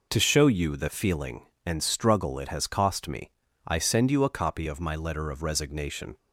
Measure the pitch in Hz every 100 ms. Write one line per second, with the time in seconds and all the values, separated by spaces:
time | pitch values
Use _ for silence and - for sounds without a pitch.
0 | _ 117 - 147 147 98 82 71 76 -
1 | 104 80 67 60 - _ - 80 - -
2 | 113 107 80 67 69 73 - - 98 -
3 | - 62 - _ _ _ - 82 - 113
4 | 127 143 135 - 82 - 80 71 82 78
5 | 80 76 78 71 80 78 73 76 73 -
6 | - - _